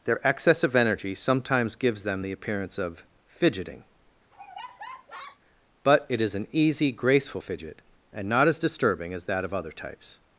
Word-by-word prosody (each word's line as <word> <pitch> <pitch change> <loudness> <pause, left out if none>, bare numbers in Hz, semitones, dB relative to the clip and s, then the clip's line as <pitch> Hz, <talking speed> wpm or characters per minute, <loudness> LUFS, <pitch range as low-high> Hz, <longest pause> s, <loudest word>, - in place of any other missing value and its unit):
Their 115 - -1
excess 160 +4 +4
of 130 - +1
energy 105 -5 +2
sometimes 125 0 0
gives 115 -5 -1
them 95 -2 -4
the 95 0 -6
appearance 100 -1 -6
of 85 0 -7 0.2
"fidgeting," - - -2 2.0
but 145 +1 +6
it 120 -3 -2
is 105 -2 0
an 105 +2 -6
easy, 155 -2 +2
graceful 135 +3 +1
fidget - - -10 0.3
and 100 -2 -8
not 120 +7 +5
as 160 -1 +3
disturbing 120 - 0
as 90 -2 -9
that 95 -2 -3
of 95 - -8
other - - -6
types. - - -14
115 Hz, 155 wpm, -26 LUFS, 95-135 Hz, 2.0 s, but